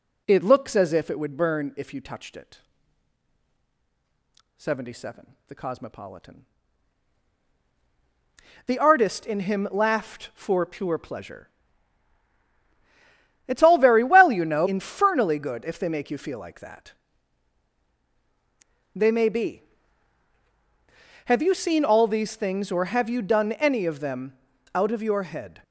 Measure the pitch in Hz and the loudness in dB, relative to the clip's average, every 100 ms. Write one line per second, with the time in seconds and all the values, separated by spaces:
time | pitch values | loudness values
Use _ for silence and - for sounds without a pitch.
0 | _ _ - 190 180 269 269 220 175 160 | _ _ 2 2 6 4 4 0 2 0
1 | 151 135 147 139 170 156 143 135 131 139 | -2 -6 -6 -2 -2 -2 -6 -8 -12 -12
2 | 139 117 - - - - _ _ _ _ | -12 -16 -14 -20 -20 -20 _ _ _ _
3 | _ _ _ _ _ _ _ _ _ _ | _ _ _ _ _ _ _ _ _ _
4 | _ _ _ _ _ _ - 143 123 117 | _ _ _ _ _ _ -8 -6 -8 -12
5 | 113 - - _ _ 139 139 123 113 - | -14 -16 -20 _ _ -14 -12 -12 -14 -16
6 | 101 92 - - _ _ _ _ _ _ | -18 -18 -20 -20 _ _ _ _ _ _
7 | _ _ _ _ _ _ _ _ _ _ | _ _ _ _ _ _ _ _ _ _
8 | _ _ _ _ _ - - 254 294 311 | _ _ _ _ _ -14 -6 2 4 4
9 | 202 - - 202 190 202 202 196 220 220 | 2 -2 -8 -6 -2 -2 -2 0 0 0
10 | - - - _ - 180 170 - 185 156 | -4 -18 -20 _ -2 -2 -2 -6 -4 -4
11 | - 113 98 65 - _ _ _ _ _ | -6 -12 -12 -18 -20 _ _ _ _ _
12 | _ _ _ _ _ _ _ _ _ _ | _ _ _ _ _ _ _ _ _ _
13 | _ _ _ _ - 262 320 339 254 226 | _ _ _ _ -8 4 6 8 6 6
14 | 254 370 359 196 165 151 185 190 - - | 6 8 8 4 0 0 0 -2 -6 0
15 | 403 339 190 151 143 117 139 - 175 156 | 0 2 0 0 -4 -6 -8 -6 -4 -4
16 | 139 143 - 120 87 - - 85 - _ | -6 -10 -8 -10 -12 -16 -18 -18 -20 _
17 | _ _ _ _ _ _ _ _ _ _ | _ _ _ _ _ _ _ _ _ _
18 | _ _ _ _ _ _ _ _ _ 180 | _ _ _ _ _ _ _ _ _ 0
19 | 220 226 226 226 196 - _ _ _ _ | 2 2 0 0 -4 -8 _ _ _ _
20 | _ _ _ _ _ _ _ _ _ _ | _ _ _ _ _ _ _ _ _ _
21 | - - - 240 339 381 370 320 294 220 | -20 -20 -2 0 2 0 0 0 4 4
22 | 226 220 220 - 196 190 196 180 180 240 | 4 0 -4 -4 -4 -4 -4 -4 -2 -2
23 | 226 247 185 214 214 - 294 247 170 143 | -2 -4 0 0 0 0 0 0 -2 -4
24 | 143 127 131 - _ _ _ 175 208 226 | -6 -6 -10 -16 _ _ _ -2 -2 -2
25 | 220 202 175 147 101 80 _ | -2 -4 -4 -10 -12 -20 _